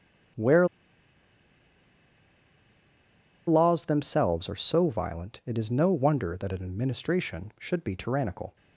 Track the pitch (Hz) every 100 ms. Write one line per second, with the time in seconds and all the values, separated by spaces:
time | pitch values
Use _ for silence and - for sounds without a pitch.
0 | _ _ _ - 110 165 180 _ _ _
1 | _ _ _ _ _ _ _ _ _ _
2 | _ _ _ _ _ _ _ _ _ _
3 | _ _ _ _ - 160 170 170 - 147
4 | - 156 104 85 95 92 - 160 175 101
5 | 85 85 87 - - 113 107 120 180 165
6 | 139 147 87 90 101 95 92 92 131 123
7 | - 180 - 82 101 _ - 175 113 95
8 | - 135 113 - - _ _